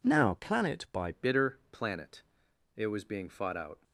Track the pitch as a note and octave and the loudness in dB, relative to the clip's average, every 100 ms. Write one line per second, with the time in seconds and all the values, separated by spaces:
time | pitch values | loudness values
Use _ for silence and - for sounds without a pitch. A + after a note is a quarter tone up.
0 | B3 D3+ A2+ F2 - A3 F#3 - - F#2 | 4 6 4 2 -2 0 0 -4 -6 -4
1 | F2 - B2+ C3 C3+ - _ - A2+ F2+ | -4 -2 0 2 0 -2 _ -6 -6 -6
2 | C#2+ - _ _ _ _ _ - A2 G#2 | -10 -20 _ _ _ _ _ -6 -4 -4
3 | - G#2 F2 - F#2+ F2 D2+ - _ | -6 -8 -8 -6 -6 -4 -8 -14 _